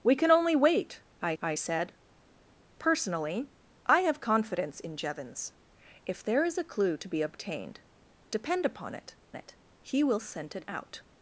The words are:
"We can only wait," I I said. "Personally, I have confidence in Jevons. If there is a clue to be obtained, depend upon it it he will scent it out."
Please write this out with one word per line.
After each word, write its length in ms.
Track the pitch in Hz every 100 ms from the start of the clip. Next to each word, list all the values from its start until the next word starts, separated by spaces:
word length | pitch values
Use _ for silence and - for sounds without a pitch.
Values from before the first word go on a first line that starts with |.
"We 120 | 226
can 160 | 269 320
only 240 | 330 339
wait," 480 | 302 294 302 - - - _
I 140 | 175 160
I 140 | 165
said. 380 | 151 - 165 185 - _ _ _ _ _ _ _ -
"Personally, 720 | 320 320 202 170 151 190 285 - _ - -
I 140 | 311
have 200 | 370 294
confidence 580 | - 220 220 175 151 -
in 160 | 165
Jevons. 580 | 151 151 147 127 - - _ _ _ - -
If 180 | - 180
there 220 | - 240
is 140 | 339 330
a 40 |
clue 340 | 330 - 196 156
to 100 | 185
be 140 | 160
obtained, 580 | 156 - - 147 82 - _ _ _ _ _
depend 380 | 214 247 359 294
upon 260 | - 117
it 220 | - - - _
it 200 | - - - _ _
he 220 | - 262
will 180 | 294 220
scent 360 | 214 175 151 190
it 80 | -
out." 360 | 180 - - - -